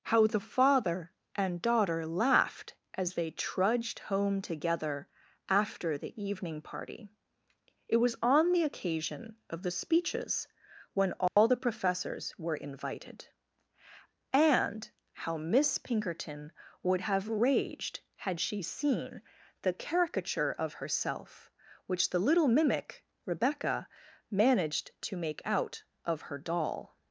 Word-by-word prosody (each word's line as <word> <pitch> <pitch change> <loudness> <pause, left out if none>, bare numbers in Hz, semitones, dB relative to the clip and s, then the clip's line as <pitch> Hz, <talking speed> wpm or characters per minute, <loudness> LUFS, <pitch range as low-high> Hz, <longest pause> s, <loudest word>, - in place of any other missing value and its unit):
How 225 -1 +6
the 215 -1 0
father 220 -7 +3 0.2
and 185 -4 -1
daughter 200 -8 +2
laughed 215 +12 +2 0.2
as 185 -1 -1
they 170 -2 -2
trudged 230 +8 0
home 200 0 +1
together 160 -3 -2 0.4
after 190 -6 +1
the - - -8
evening 185 -6 -4
party 210 +6 -9 0.8
(it 230 - +4
was 235 0 +2
on 295 +8 +6
the 350 -1 +4
occasion 215 - -3
of 165 +1 -6
the 180 -2 -2
speeches, 330 - 0 0.5
when 195 -1 +2
all 205 +4 +5
the 250 +2 +3
professors 190 -7 -2
were 165 -1 -2
invited) 140 -1 -8 1.0
and 265 -6 +4 0.4
how 165 - -1
Miss 250 - +3
Pinkerton 165 - -4 0.3
would 185 0 +1
have 195 +1 0
raged 225 +5 +1 0.2
had 180 -4 -2
she 200 +2 -1
seen 285 - -2 0.4
the - - +2
caricature 360 -9 0
of - - -4
herself - - -4 0.4
which 185 -1 +1
the 180 - +2
little 310 - +4
mimic, 285 +6 +2 0.2
Rebecca, 250 - -1 0.4
managed 195 - +3
to 190 - -4
make 160 -3 -4
out - - -1 0.2
of 165 -2 -3
her 140 - -5
doll. 165 +2 -4
195 Hz, 120 wpm, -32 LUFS, 170-235 Hz, 1.0 s, How